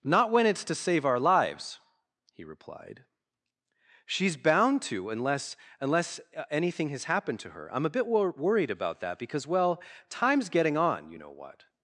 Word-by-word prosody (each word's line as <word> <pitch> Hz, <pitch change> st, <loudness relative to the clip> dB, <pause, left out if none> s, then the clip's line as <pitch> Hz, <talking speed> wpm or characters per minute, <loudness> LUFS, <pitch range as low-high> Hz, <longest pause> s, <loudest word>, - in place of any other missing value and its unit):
"Not 240 Hz, -2 st, +4 dB
when 235 Hz, 0 st, +5 dB
it's 210 Hz, -4 st, +2 dB
to 165 Hz, -, -3 dB
save 160 Hz, -1 st, 0 dB
our 125 Hz, -3 st, +3 dB
lives?" -, -, +2 dB, 0.5 s
he -, -, -19 dB
replied. 80 Hz, -1 st, -18 dB, 1.0 s
"She's 190 Hz, -2 st, 0 dB
bound 225 Hz, -, +4 dB
to 90 Hz, -, -5 dB
unless 130 Hz, +5 st, -3 dB, 0.2 s
unless 170 Hz, +5 st, -1 dB, 0.3 s
anything 165 Hz, +1 st, -1 dB
has 135 Hz, -3 st, -8 dB
happened -, -, -2 dB
to -, -, -14 dB
her. -, -, -15 dB
I'm 130 Hz, +5 st, -1 dB
a -, -, +1 dB
bit 250 Hz, +2 st, -1 dB
wor 210 Hz, -5 st, +2 dB
worried 180 Hz, +9 st, 0 dB
about 80 Hz, -, -5 dB
that, 90 Hz, -1 st, -7 dB
because 140 Hz, +3 st, -6 dB
well, 180 Hz, 0 st, +1 dB, 0.3 s
time's 255 Hz, -2 st, +1 dB
getting 160 Hz, -3 st, +2 dB
on, 160 Hz, -, 0 dB
you 85 Hz, -, -16 dB
know 75 Hz, -3 st, -17 dB
what?" 70 Hz, -, -19 dB
165 Hz, 170 wpm, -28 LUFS, 135-190 Hz, 1.0 s, when